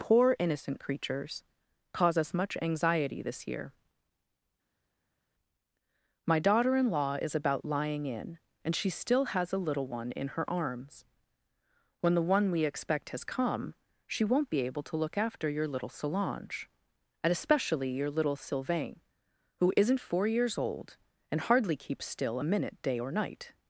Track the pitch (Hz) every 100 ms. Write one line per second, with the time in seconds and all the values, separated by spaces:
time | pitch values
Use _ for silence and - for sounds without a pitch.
0 | - 226 254 254 175 147 - 139 - 139
1 | - 135 139 - _ _ _ _ _ -
2 | 175 165 156 170 196 - 165 160 165 170
3 | 139 - - - - 123 139 _ _ _
4 | _ _ _ _ _ _ _ _ _ _
5 | _ _ _ _ _ _ _ _ _ _
6 | _ _ - 160 196 220 247 262 254 160
7 | 139 139 151 151 143 139 147 147 151 147
8 | 143 110 - 165 _ _ 160 170 196 -
9 | - 247 262 190 180 196 165 143 135 120
10 | 117 - 139 - - 180 147 123 139 -
11 | _ _ _ _ _ _ _ _ _ _
12 | 170 175 165 196 202 170 156 - - 151
13 | - 123 - - 247 120 156 - _ _
14 | _ - 208 262 294 143 123 147 - 160
15 | 156 - 226 - 151 147 151 131 117 -
16 | 147 185 170 123 104 - - _ _ _
17 | _ _ 165 175 - 302 - 139 135 127
18 | 143 147 151 143 - 139 135 170 131 -
19 | _ _ _ _ _ _ 180 - 208 262
20 | - 175 214 226 240 - 117 73 - -
21 | _ _ _ 156 - 247 202 147 - 135
22 | - - 127 120 147 196 131 - 135 123
23 | 127 175 175 - - _